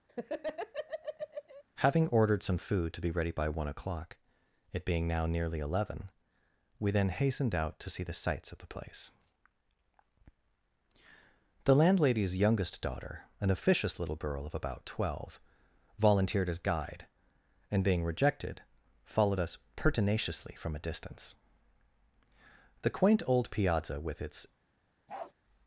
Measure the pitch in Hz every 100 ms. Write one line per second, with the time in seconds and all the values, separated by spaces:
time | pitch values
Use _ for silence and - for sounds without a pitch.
0 | _ - - 311 311 311 403 523 - 605
1 | 571 - 605 571 _ 554 _ - 139 160
2 | 160 117 107 104 - 92 - 101 82 -
3 | 85 85 82 80 78 76 76 - - 85
4 | 78 - _ _ _ _ _ 92 - 85
5 | 82 82 82 85 85 82 73 90 104 -
6 | - _ _ _ _ _ _ _ 101 101
7 | 98 - 139 - 131 87 78 - - -
8 | 87 82 - 78 - - - - - -
9 | - _ _ _ _ _ _ _ _ _
10 | _ _ - _ _ _ _ _ _ _
11 | - - _ _ _ _ - 135 165 190
12 | 143 117 95 92 104 113 90 - 76 -
13 | - - - _ 98 95 - 180 92 -
14 | 82 78 76 71 76 80 71 65 - -
15 | 92 78 - - _ _ _ _ _ -
16 | 107 101 95 101 87 82 101 82 71 -
17 | - _ _ _ _ _ _ 101 95 87
18 | 82 82 143 - - - - _ _ _
19 | - - 104 95 85 - _ - 156 -
20 | 101 107 - - - - 85 76 82 82
21 | - - - - _ _ _ _ _ _
22 | _ _ _ _ - - _ _ 120 -
23 | 196 220 - 127 117 - 95 80 - 73
24 | 80 73 78 - - _ _ _ _ _
25 | _ - - _ _ _